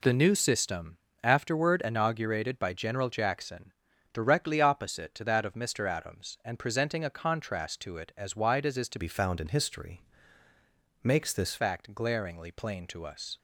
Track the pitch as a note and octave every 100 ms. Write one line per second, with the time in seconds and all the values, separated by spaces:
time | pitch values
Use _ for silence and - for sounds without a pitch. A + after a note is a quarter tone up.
0 | C3+ B2 E3+ G3+ - A2+ - F2+ E2 E2+
1 | _ _ A#2 C#3 - D#3+ E3+ F3+ A2 A2+
2 | A2 A2+ A2 G#2+ A#2 C3 F#2 F2+ A2 B2
3 | B2+ - G#2 F2+ - F2 F#2+ _ _ _
4 | _ - A2+ E3 - D3+ C#3+ C#3+ G2+ -
5 | D#2+ - A2 A2 G#2 F#2 A#2+ - G2+ E2+
6 | E2+ F2 - - A#2 A#2 B2+ A2 D3 E3
7 | D3+ - E3 D#3+ - F#2 D#2 - - E2+
8 | E2 - G2 G#2+ A2 C3+ D3 B2+ B2 -
9 | E2+ - F#2+ E2+ D#2+ D3 - - E2+ F2
10 | _ _ - - _ _ _ _ _ _
11 | A#2+ D3+ - - F2+ - G#2+ F2+ - G#2
12 | A#2 A#2 F#2+ E2+ E2+ - A2 F#2+ F2 E2+
13 | D#2 C#2+ - -